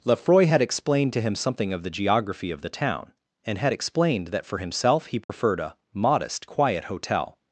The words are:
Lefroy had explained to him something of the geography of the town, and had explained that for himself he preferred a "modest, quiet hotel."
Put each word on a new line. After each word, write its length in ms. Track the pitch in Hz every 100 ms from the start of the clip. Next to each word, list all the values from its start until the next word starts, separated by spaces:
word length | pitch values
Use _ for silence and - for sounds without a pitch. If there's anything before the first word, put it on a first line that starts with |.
Lefroy 440 | 120 117 - 185 175
had 160 | 156
explained 500 | 123 - - 143 139
to 80 | 120
him 140 | 113
something 360 | 104 131 123 101
of 120 | 92
the 80 | 87
geography 580 | 85 98 110 101 92 90
of 120 | 78
the 80 | 85
town, 420 | - 139 73 - _ _ _
and 140 | - 101
had 140 | 135
explained 560 | 110 - - 170 110 85
that 180 | 98 -
for 120 | 95
himself 500 | 90 - 123 151 -
he 120 | 120
preferred 400 | - - 113 90
a 160 | 76 - _
"modest, 560 | 98 117 147 64 - -
quiet 380 | - 139 87
hotel." 560 | - 92 - 98 65 _ _